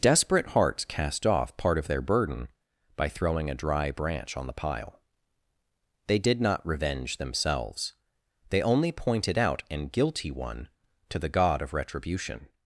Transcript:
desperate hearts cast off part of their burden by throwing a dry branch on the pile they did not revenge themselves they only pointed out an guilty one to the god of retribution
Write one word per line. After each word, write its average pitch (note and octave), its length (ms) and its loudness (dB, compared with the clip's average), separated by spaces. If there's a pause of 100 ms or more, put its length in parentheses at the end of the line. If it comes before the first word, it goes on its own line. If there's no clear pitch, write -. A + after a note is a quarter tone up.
desperate D3+ 460 6
hearts - 360 2
cast - 440 -2
off D#2 300 2
part E2+ 200 2
of D2+ 100 -2
their C2+ 140 0
burden C#2+ 460 0 (480)
by D2 120 0
throwing D#2+ 440 0
a C2+ 40 -4
dry D2 360 -2
branch D2+ 440 -6
on C2 120 -6
the C2 60 -8
pile - 460 -6 (1080)
they G#2 100 4
did A#2+ 240 2
not G#2 240 2
revenge C#2+ 520 -2
themselves C2 760 -4 (560)
they F#2+ 140 2
only C#3+ 280 2
pointed A2 460 -2
out D#2+ 320 0
an D2 200 -4
guilty C3+ 420 -2
one B1 380 -8 (400)
to - 100 -4
the D#2 100 -2
god E2 320 4
of C#2+ 100 -6
retribution D2+ 760 -6 (180)